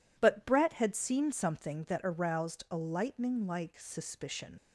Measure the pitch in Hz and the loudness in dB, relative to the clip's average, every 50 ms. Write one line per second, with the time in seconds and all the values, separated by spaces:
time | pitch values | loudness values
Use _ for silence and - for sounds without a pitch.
0 | _ _ _ _ 233 220 - 214 _ - 247 277 320 320 - - 240 208 - - | _ _ _ _ 6 6 6 6 _ 4 6 6 6 4 2 0 0 0 0 -2
1 | - - 254 269 294 302 254 - - 165 156 - - 160 147 156 156 - 190 - | -4 -2 0 0 0 0 0 0 0 -2 -2 -2 -8 -8 -8 -8 -4 -4 -4 -2
2 | - 190 170 165 175 170 165 160 165 165 - - - _ 180 165 160 165 160 175 | -2 -2 0 0 0 0 0 0 -2 -2 -6 -10 -10 _ -4 -4 -2 -2 0 -2
3 | 214 277 - - 240 247 254 240 208 185 175 180 170 165 _ - - - - 165 | -2 -2 -2 -4 -2 -2 0 0 -2 -2 -2 -4 -4 -6 _ -16 -14 -10 -8 -8
4 | - - - _ 151 135 - - - - - - _ _ | -8 -8 -10 _ -8 -8 -6 -8 -8 -10 -14 -18 _ _